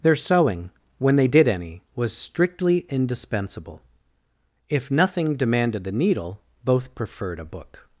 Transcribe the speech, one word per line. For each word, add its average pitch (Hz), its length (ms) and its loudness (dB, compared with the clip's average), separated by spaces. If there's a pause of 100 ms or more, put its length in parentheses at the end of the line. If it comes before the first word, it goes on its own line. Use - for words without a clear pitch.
Their 160 120 6
sewing, 120 560 0 (260)
when 135 180 2
they 135 120 4
did 143 200 6
any, 87 360 -4 (120)
was 120 200 -4
strictly 175 760 -2
indispensable; 117 920 -4 (880)
if 135 200 -4
nothing 156 460 0
demanded 117 480 0
the 95 80 -6
needle, 104 500 -2 (220)
both 127 320 0
preferred 92 440 -8
a 80 60 -12
book. - 420 -16 (120)